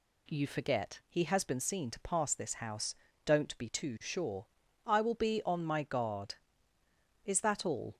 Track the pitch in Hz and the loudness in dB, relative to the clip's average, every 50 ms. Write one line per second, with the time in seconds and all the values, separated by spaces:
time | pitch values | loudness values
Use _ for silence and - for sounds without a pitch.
0 | _ _ _ _ _ - 165 143 143 - - - 131 - 127 104 98 - - - | _ _ _ _ _ -6 -2 -2 -2 0 -2 -4 0 2 2 2 0 -4 -10 -18
1 | _ _ - 170 170 151 196 196 - - 139 127 - - - 190 139 117 - - | _ _ 0 0 2 4 2 2 2 0 -2 -2 -2 -2 -2 -2 -4 -6 -6 -8
2 | _ - 180 170 151 - - - 113 - - - 120 113 107 107 - - - _ | _ -2 0 0 2 0 -2 -4 -4 -8 -6 -6 -6 -6 -4 -4 -4 -6 -6 _
3 | _ _ _ _ _ - 151 151 143 - - _ 120 113 - - - 147 113 107 | _ _ _ _ _ 4 6 6 4 -2 -6 _ -8 -6 -4 -4 -4 -4 -6 -6
4 | - - - 196 170 123 98 95 - _ _ _ _ _ _ _ _ 226 214 214 | -8 -6 -4 -2 -2 -2 -4 -6 -8 _ _ _ _ _ _ _ _ 2 4 4
5 | 220 233 233 - 233 220 220 214 - 180 175 175 170 160 156 151 147 _ - 127 | 4 2 2 2 2 2 2 2 2 0 0 0 0 0 0 0 0 _ 0 0
6 | 117 110 104 101 101 - - - _ _ _ _ _ _ _ _ _ _ _ _ | 2 0 -2 -4 -6 -8 -12 -16 _ _ _ _ _ _ _ _ _ _ _ _
7 | _ _ _ _ _ 208 196 - - 214 208 - - 185 143 104 107 110 104 | _ _ _ _ _ 0 0 2 2 2 0 2 0 -2 0 0 -4 -6 -8